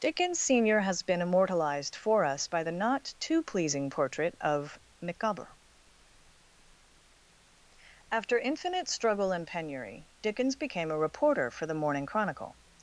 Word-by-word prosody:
Dickens 350 Hz, +1 st, +1 dB
senior 225 Hz, -5 st, +5 dB
has 190 Hz, -3 st, 0 dB
been 180 Hz, -1 st, +1 dB
immortalized 175 Hz, -6 st, +2 dB
for 220 Hz, -1 st, +3 dB
us 140 Hz, -1 st, 0 dB
by 170 Hz, -1 st, -1 dB
the 165 Hz, 0 st, -3 dB
not 230 Hz, +10 st, -1 dB
too 325 Hz, +1 st, +2 dB
pleasing 145 Hz, -, -1 dB
portrait 145 Hz, +5 st, -1 dB
of 145 Hz, 0 st, -1 dB, 0.2 s
"Micawber." 180 Hz, +5 st, -4 dB, 2.5 s
After 225 Hz, +2 st, +2 dB
infinite 355 Hz, +8 st, -2 dB
struggle 205 Hz, -4 st, +1 dB
and 175 Hz, -2 st, -3 dB
penury, 155 Hz, -6 st, -9 dB
Dickens 250 Hz, +5 st, 0 dB
became 185 Hz, -, -4 dB
a 155 Hz, -, -2 dB
reporter 280 Hz, -, +2 dB
for 160 Hz, -, -6 dB
the 160 Hz, -, -4 dB
Morning 145 Hz, -2 st, -1 dB
Chronicle. 215 Hz, +5 st, -3 dB
185 Hz, 130 wpm, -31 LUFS, 155-235 Hz, 2.5 s, senior